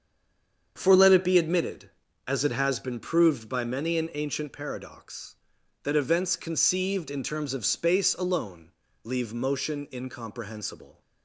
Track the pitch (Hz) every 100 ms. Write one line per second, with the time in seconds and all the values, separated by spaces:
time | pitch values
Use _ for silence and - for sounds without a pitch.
0 | _ _ _ _ _ _ _ - 185 185
1 | 190 190 185 180 156 175 120 - - _
2 | _ _ - 131 135 123 139 120 131 120
3 | - 170 170 131 110 127 120 127 165 165
4 | 160 147 147 - 151 - 143 110 92 80
5 | - - - _ _ _ _ _ 143 147
6 | 131 170 185 - - 160 - 185 185 196
7 | 147 143 - 156 147 127 104 - 165 190
8 | - - 180 175 107 85 80 _ _ _
9 | 113 127 113 117 131 135 - 147 143 123
10 | 127 123 113 120 104 110 101 80 71 -
11 | _ _